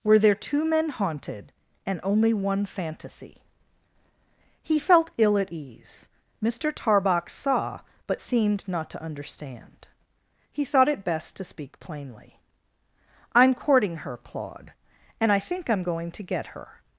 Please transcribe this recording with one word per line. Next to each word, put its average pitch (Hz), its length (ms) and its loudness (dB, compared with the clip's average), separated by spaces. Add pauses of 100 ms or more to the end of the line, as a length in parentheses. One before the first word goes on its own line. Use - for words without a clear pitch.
Were 214 160 8
there 202 160 6
two 294 300 -2
men 320 240 2
haunted, 151 600 -6 (340)
and 190 180 -2
only 214 300 2
one 196 320 0
fantasy? - 720 -10 (1300)
He 311 160 0
felt 330 380 4
ill 208 200 4
at 196 160 -2
ease. - 560 -14 (320)
Mister 240 320 -2
Tarbox 190 640 2
saw, 120 480 -2 (260)
but - 140 -2
seemed 214 480 0
not 170 240 -4
to - 120 -10
understand. 139 840 -10 (680)
He 294 120 -2
thought 262 240 4
it 196 160 -4
best 160 320 -4
to - 140 -8
speak - 280 -12
plainly. 139 580 -12 (1000)
"I'm 254 200 8
courting 220 420 2
her, 131 220 -8
Claude; - 540 -10 (460)
and 214 140 2
I 202 60 4
think 349 280 -4
I'm 190 160 0
going 170 300 -4
to 190 140 -10
get 170 240 -4
her." - 320 -16 (180)